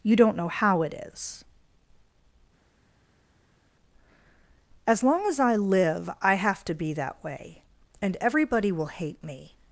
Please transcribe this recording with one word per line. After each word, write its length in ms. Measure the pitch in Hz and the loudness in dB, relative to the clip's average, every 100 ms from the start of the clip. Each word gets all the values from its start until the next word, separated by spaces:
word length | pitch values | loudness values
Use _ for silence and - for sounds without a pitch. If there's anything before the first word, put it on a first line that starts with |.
You 120 | 214 | 4
don't 220 | 226 220 170 | 4 4 2
know 100 | 170 | -6
how 340 | - 214 180 | 0 0 2
it 280 | 160 - - | -2 -6 -14
is. 320 | - - - - _ _ _ _ - _ _ _ _ _ _ _ _ _ _ _ _ _ _ _ _ _ _ _ _ _ _ _ _ _ _ _ - - | -14 -16 -16 -20 _ _ _ _ -20 _ _ _ _ _ _ _ _ _ _ _ _ _ _ _ _ _ _ _ _ _ _ _ _ _ _ _ -4 2
As 160 | 226 | 4
long 240 | 254 330 415 | 4 2 0
as 120 | 277 | 2
I 160 | 247 220 | 2 2
live 540 | 196 190 170 170 175 - | 2 4 2 0 -6 -2
I 140 | 190 | 0
have 280 | 190 208 190 | 2 0 -2
to 100 | - | -6
be 180 | 160 156 | -4 -4
that 320 | 151 135 - | -4 -6 -8
way, 380 | 156 135 - 165 _ _ _ - | -12 -10 -14 -20 _ _ _ -6
and 120 | 202 175 | -4 0
everybody 500 | 233 302 302 233 202 | 0 0 0 0 0
will 220 | 165 151 | -2 -6
hate 320 | - 156 - | -6 -8 -8
me. 320 | 160 139 151 _ _ | -14 -16 -18 _ _